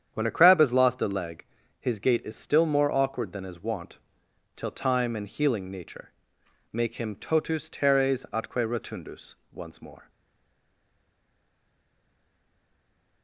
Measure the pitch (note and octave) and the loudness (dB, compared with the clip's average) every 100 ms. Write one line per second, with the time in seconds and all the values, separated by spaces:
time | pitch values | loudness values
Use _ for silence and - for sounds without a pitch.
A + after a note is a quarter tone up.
0 | _ - A2+ - F3 F3 C#3 B2 B2+ - | _ -4 -4 6 8 8 6 6 4 2
1 | G#2+ G2 E2+ E2+ _ _ _ _ B2+ G#2+ | -2 -2 -4 -10 _ _ _ _ -4 0
2 | C3 A#2+ - - - D3+ E3 D3 C#3+ C3+ | 0 0 -2 -12 0 2 4 2 2 2
3 | C3+ - G#2 F#2+ F#2+ E2+ G#2+ G2+ E2+ - | 0 -2 -6 -6 -8 -6 -4 -4 -6 -18
4 | _ _ _ _ _ - A2+ - C3 B2+ | _ _ _ _ _ -8 -8 -2 0 0
5 | B2 A2 G2+ - D3 A2 F#2 F#2+ E2+ - | 0 -4 -6 -2 0 0 -4 -8 -10 -14
6 | - _ _ _ _ _ _ A2+ A#2 - | -16 _ _ _ _ _ _ -4 -2 -2
7 | A2+ G2+ - D#3+ - D#3+ - - C#3+ C3+ | -6 -6 0 0 0 -6 -6 -2 2 2
8 | C3+ C3 - A2 - B2+ A2+ A#2 - G2+ | 2 -2 -4 -6 -4 -4 -2 -4 -6 -10
9 | D#2+ D2+ - - _ - E2+ - D2+ C#2+ | -10 -14 -16 -20 _ -12 -12 -12 -16 -16
10 | - _ _ _ _ _ _ _ _ _ | -20 _ _ _ _ _ _ _ _ _
11 | _ _ _ _ _ _ _ _ _ _ | _ _ _ _ _ _ _ _ _ _
12 | _ _ _ _ _ _ _ _ _ _ | _ _ _ _ _ _ _ _ _ _
13 | _ _ | _ _